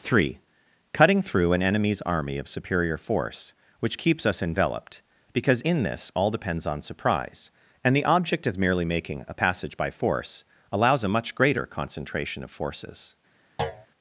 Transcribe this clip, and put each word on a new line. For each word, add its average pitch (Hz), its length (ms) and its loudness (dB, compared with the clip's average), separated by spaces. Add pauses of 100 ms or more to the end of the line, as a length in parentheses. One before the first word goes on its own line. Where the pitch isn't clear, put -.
Three, 80 380 0 (540)
Cutting 190 280 6
through 87 320 2
an 90 80 4
enemy's 104 400 2
army 71 380 -2
of 69 100 -8
superior 85 480 0
force, - 560 -4 (260)
which - 200 -4
keeps 160 260 0
us 104 160 2
enveloped, 82 640 -2 (280)
because 127 300 2
in 160 240 0
this 67 320 -4
all 101 160 2
depends 87 340 -4
on 76 160 -2
surprise, - 720 -4 (340)
and 127 100 6
the 143 100 2
object 165 420 2
of 95 100 -2
merely 92 280 4
making 82 420 -4
a - 80 -12
passage 90 420 -2
by 71 140 -2
force, - 540 -2 (260)
allows 117 320 2
a 98 60 0
much 113 260 -2
greater 131 320 2
concentration 71 760 -6
of 62 80 -12
forces. - 680 -8 (840)